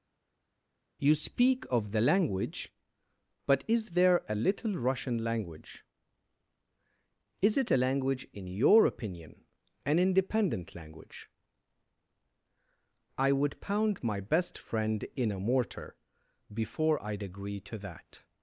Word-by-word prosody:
You 150 Hz, +2 st, +5 dB
speak 250 Hz, -, +3 dB
of 115 Hz, -5 st, 0 dB
the 110 Hz, +1 st, 0 dB
"language."... 125 Hz, -, 0 dB, 0.7 s
But 140 Hz, -1 st, +3 dB
is 225 Hz, -1 st, +1 dB
there 180 Hz, 0 st, +4 dB
a 105 Hz, -, -2 dB
Little 195 Hz, -, 0 dB
Russian 125 Hz, -2 st, -1 dB
language? 110 Hz, -9 st, -5 dB, 1.6 s
Is 210 Hz, +5 st, +4 dB
it 265 Hz, -, +1 dB
a -, -, +6 dB
language, 130 Hz, +1 st, 0 dB
in 95 Hz, -2 st, -8 dB
your 115 Hz, -, +6 dB
opinion? 90 Hz, -, -5 dB, 0.4 s
an 155 Hz, +3 st, +3 dB
independent 190 Hz, -, +1 dB
language? 80 Hz, -2 st, -13 dB, 1.9 s
I 135 Hz, +1 st, +3 dB
would 140 Hz, +1 st, 0 dB
pound 210 Hz, -2 st, -1 dB
my 105 Hz, -4 st, -1 dB
best 160 Hz, -, 0 dB
friend 110 Hz, -1 st, -2 dB
in 120 Hz, -5 st, 0 dB
a 100 Hz, -, -4 dB
mortar 120 Hz, +5 st, -2 dB, 0.6 s
before 130 Hz, +8 st, 0 dB
I'd 105 Hz, -1 st, -5 dB
agree 100 Hz, +1 st, -6 dB
to 110 Hz, -, -8 dB
that. 100 Hz, -4 st, -12 dB
130 Hz, 115 wpm, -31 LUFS, -, 1.9 s, a